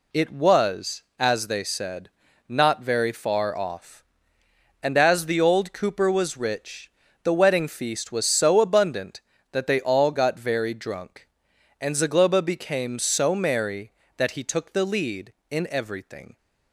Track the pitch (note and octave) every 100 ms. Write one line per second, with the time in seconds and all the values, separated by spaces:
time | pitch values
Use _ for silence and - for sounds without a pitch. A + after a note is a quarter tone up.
0 | _ D3+ D#3+ C#3 E3+ E3+ G#2+ F#2 G2 -
1 | _ _ B2+ A#2+ A2 G#2 F#2+ - G2 F2+
2 | F#2 _ _ _ _ B2 D3+ - B2 A#2+
3 | A#2 A2+ A2 G#2 G#2 E2+ F#2+ F2 - -
4 | _ _ _ _ _ _ _ _ C#3 C3+
5 | D#3 F3+ D#3+ E3 E3 F#3 F#3 - G3+ G3+
6 | F#3+ F#3+ F3+ C3 A#2 G#2+ - - - _
7 | _ _ E3+ E3+ F#3+ F#3 D3+ - A#2+ A2
8 | - A#2 - - D#3 F#3+ G#3 G#3 F#3+ A2
9 | F#2+ - _ _ _ C3 C3 C3+ B2+ C3
10 | D3 C#3 B2+ A#2+ A#2 A2+ A2+ A2+ A2+ F#2+
11 | F2+ - _ _ _ _ _ _ C#3+ D3
12 | D#3 D#3 F#3 F#3+ E3+ F3 - C#3 B2 B2
13 | - - C#3+ G3 F3 A#2+ G#2+ G2+ A2 _
14 | _ - B2+ - B2+ E3 - G3 F#3+ G#3+
15 | C#3 G2 G2+ _ _ D3+ F3 C#3 G#2+ G2
16 | - C#2+ - - _ _ _